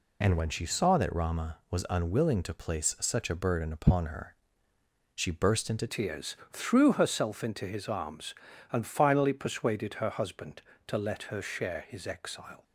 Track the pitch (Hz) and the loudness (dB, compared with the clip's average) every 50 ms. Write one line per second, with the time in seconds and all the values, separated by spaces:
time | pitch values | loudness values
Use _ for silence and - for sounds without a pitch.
0 | _ _ _ _ 107 98 87 82 80 80 - - 87 - - - - 180 190 156 | _ _ _ _ 4 4 4 4 2 -2 -2 -4 -4 -4 0 2 4 6 6 6
1 | 98 - - 85 82 80 82 82 80 80 82 - _ _ - 87 - - 90 87 | 4 2 0 0 0 0 0 -2 -4 -6 -8 -12 _ _ -4 -4 -2 0 0 0
2 | 85 85 90 123 165 165 127 95 80 - 92 - - - 82 78 76 - - - | 0 2 2 2 2 4 2 0 0 -4 -8 -8 -6 -4 -4 0 0 -2 -2 -2
3 | - - - 98 - - 85 82 - 92 90 82 80 78 80 - - - 92 90 | -4 -2 -2 -2 -2 -2 -4 0 2 0 2 2 0 -4 -6 4 4 6 6 6
4 | 82 - - - - - _ _ _ _ _ _ _ _ _ _ _ _ _ _ | 0 -4 -6 -10 -12 -14 _ _ _ _ _ _ _ _ _ _ _ _ _ _
5 | _ _ _ - - 95 85 - - 95 110 - - - 113 113 120 117 - - | _ _ _ -4 -4 -4 0 2 4 4 4 2 0 -2 -2 -4 -4 -6 -4 -4
6 | 107 90 76 71 - - - - - _ - - - - 226 254 285 285 196 - | -4 -4 -4 -6 -8 -10 -12 -12 -18 _ -12 -8 0 4 6 8 8 6 6 6
7 | 175 - - - 135 110 107 - - 113 101 - 101 92 107 104 - - 107 95 | 2 2 2 -2 -2 -2 -2 -4 -4 -6 -4 -6 -8 -6 -6 -6 -4 -4 -4 -4
8 | 78 76 78 78 - - - - - - - - - _ - 120 107 - - - | -4 -6 -10 -12 -14 -14 -14 -16 -20 -20 -20 -20 -10 _ -2 -2 -2 -2 2 4
9 | 151 143 139 143 139 139 131 - - 117 - - - 123 110 104 110 104 - - | 4 6 6 6 4 2 0 0 -6 -6 -6 0 0 0 0 0 -4 -6 -4 -4
10 | 110 104 - - 110 90 - - - 139 - - _ - - _ _ - - 110 | -4 -4 -2 -4 -4 -4 -6 -12 -14 -14 -14 -16 _ -20 -20 _ _ -6 -4 -2
11 | 101 104 98 - - - 110 101 95 - - - 113 92 85 76 - - - 95 | -2 -2 -4 -6 -8 -8 -8 -6 -6 -6 -6 -4 -4 -4 -4 -6 -8 -10 -14 -10
12 | - 95 - - - - - - - - - - _ _ | -8 -10 -10 -8 -10 -12 -12 -12 -14 -18 -18 -20 _ _